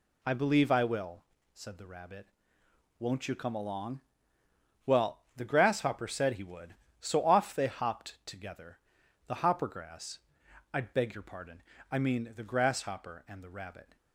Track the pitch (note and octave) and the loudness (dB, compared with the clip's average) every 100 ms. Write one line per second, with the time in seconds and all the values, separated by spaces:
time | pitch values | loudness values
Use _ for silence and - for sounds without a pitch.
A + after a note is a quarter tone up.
0 | _ _ C3 B2+ C#3+ D3 C#3 B2+ A#2+ A2 | _ _ -4 0 4 6 6 6 4 0
1 | F2+ F2 _ _ _ - A2+ F2+ F#2+ F2+ | -4 -12 _ _ _ -16 -14 -14 -16 -16
2 | F2 G2 - _ _ _ _ _ _ _ | -14 -16 -18 _ _ _ _ _ _ _
3 | A#2+ C3 - B2+ B2+ A2+ G#2 G2 G#2+ C3+ | -2 -2 -2 -4 -4 -4 -6 -6 -8 -10
4 | _ _ _ _ _ _ _ _ - B2+ | _ _ _ _ _ _ _ _ 4 4
5 | G#2+ - _ - A#2+ D3 G3 G3+ C#3 - | 4 -4 _ -12 2 6 6 4 -4 -4
6 | A#2 - C#3 G#2 F#2 F2 E2+ - _ _ | -8 0 0 0 -10 -14 -16 -20 _ _
7 | - D#3 D#3+ F#3+ - - C3+ - A#2+ A2+ | 0 2 6 6 6 -2 -2 0 -2 -2
8 | - - - G2 G2 F#2 E2+ D#2+ _ _ | -12 -16 -16 -12 -12 -12 -18 -20 _ _
9 | _ _ - B2+ F3 F3 G#2+ F#2 D#2+ D#2+ | _ _ -8 2 2 2 -4 -6 -14 -14
10 | - - _ _ _ - _ C#3+ A#2 C3+ | -14 -14 _ _ _ -20 _ -6 -2 -2
11 | A#2+ G#2 - F#2+ E2+ E2+ _ - - C3+ | -2 -6 -14 -14 -14 -18 _ -20 -6 -2
12 | C3+ B2 A2+ A2 G#2+ B2 C3 B2+ - F#2+ | 0 0 -4 -12 -4 2 2 2 -6 -10
13 | F2+ E2+ - G2 F#2 G2 F#2 - - _ | -12 -18 -16 -16 -12 -12 -12 -14 -20 _
14 | _ | _